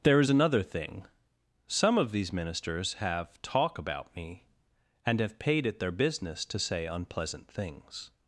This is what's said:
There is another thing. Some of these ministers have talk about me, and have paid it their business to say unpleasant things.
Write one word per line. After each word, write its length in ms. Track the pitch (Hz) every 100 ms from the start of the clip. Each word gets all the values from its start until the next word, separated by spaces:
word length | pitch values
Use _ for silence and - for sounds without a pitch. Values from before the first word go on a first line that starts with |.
There 160 | 147 143
is 120 | 139
another 340 | 139 160 123
thing. 440 | 92 85 76 98 - _ _ _ _ _ _
Some 320 | - 202 233
of 140 | 127
these 180 | 104 90
ministers 640 | 92 82 82 - 85 95
have 480 | - 98 85 85 _
talk 340 | - 135 160 -
about 380 | 80 71 -
me, 320 | - 82 90 _ _ _ _ _ _
and 140 | - 113
have 200 | 107 -
paid 280 | - 156 123
it 140 | -
their 100 | 92
business 540 | 90 151 151 85 78
to 140 | - 104
say 280 | - 90 82
unpleasant 640 | 87 87 - 82 78 -
things. 600 | - 92 67 - - - _